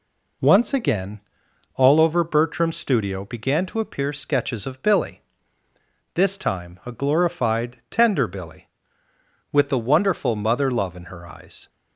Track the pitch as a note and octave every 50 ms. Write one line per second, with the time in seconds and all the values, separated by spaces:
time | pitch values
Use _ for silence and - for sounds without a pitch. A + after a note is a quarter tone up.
0 | _ _ _ _ _ _ _ _ B2 C3+ E3 A3 A#3 - - C4 - D3 A2+ F#2+
1 | F#2 G2 G#2+ G#2+ _ _ _ _ _ _ _ _ _ _ _ - C3 C3 D3 D#3+
2 | D#3+ D#3+ D3+ F3 D#3+ - - D3+ D#3 D#3 - - E3+ E3 D#3 - - - C3+ A2+
3 | G2+ G2 F#2+ F#2+ G2+ - - A2 - C3+ C#3 E3 F#3+ F#3 - A3 A3 - - -
4 | C#3 C#3+ C#3+ - - - D3+ B2+ - - - G#2+ - C3+ C3 _ - G#3+ G#3 F3
5 | G#2+ D#2 F#2 _ _ _ _ _ _ _ _ _ _ _ _ _ _ _ _ _
6 | _ _ _ - F#3+ F#3+ - - - A2+ G2 F2 F2 F2 F#2 - _ B2 A#2 -
7 | C#3 C#3+ D3+ E3 F3+ E3 - - B2+ A2+ A2 A2+ A#2+ A#2+ - _ _ _ - -
8 | A#3+ A3+ G3+ D3+ A#2+ F#2+ F2 F#2+ E2+ E2 D#2+ - _ _ _ _ _ _ _ _
9 | _ _ _ _ _ _ _ _ _ _ - C#3+ C#3 - C#3+ B2 A2+ A#2 C#3+ F3
10 | G3+ G3+ E3 - - B2+ A2+ G#2+ G2+ A2 A#2+ A#2+ C#3+ C3+ B2+ A#2 G2 F#2 F2 F2+
11 | F2 - F#2+ E2+ F2 E2+ E2 E2+ E2+ F2 - - - _ _ _ _ _ _